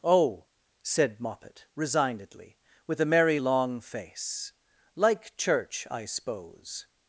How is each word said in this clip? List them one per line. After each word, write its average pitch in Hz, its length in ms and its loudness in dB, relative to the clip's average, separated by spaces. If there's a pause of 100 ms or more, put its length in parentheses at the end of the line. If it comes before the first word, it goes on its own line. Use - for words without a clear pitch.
Oh," 160 420 4 (360)
said 120 380 0
Moppet, - 460 -12 (100)
resignedly, 123 800 -4 (300)
with 160 140 -2
a 156 40 4
merry 160 340 4
long 131 440 0
face," - 720 -12 (420)
like 214 440 0
church, - 540 0
I 117 140 -6
s'pose." - 840 -10 (220)